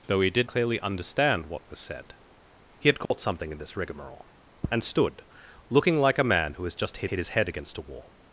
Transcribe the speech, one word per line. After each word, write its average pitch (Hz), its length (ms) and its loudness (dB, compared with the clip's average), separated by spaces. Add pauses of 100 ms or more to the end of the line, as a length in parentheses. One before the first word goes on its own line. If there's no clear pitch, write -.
Though 98 140 2
he 95 80 4
did 120 200 0
clearly 117 340 0
understand 98 640 0
what 78 240 -10
was 73 80 -12
said, - 360 -10 (680)
he 143 80 6
had 139 100 4
caught - 220 -2
something 82 320 -2
in 76 60 -10
this - 180 -10
rigmarole, 73 500 -8 (440)
and 117 120 2
stood, - 400 0 (460)
looking 147 320 4
like 135 180 4
a 135 60 4
man 82 300 2
who 85 100 -6
has 87 100 -4
just - 240 -4
hit 98 120 -4
hit 92 120 -2
his 87 120 -4
head 107 180 2
against - 300 -8
a - 40 -8
wall. 67 320 -14 (180)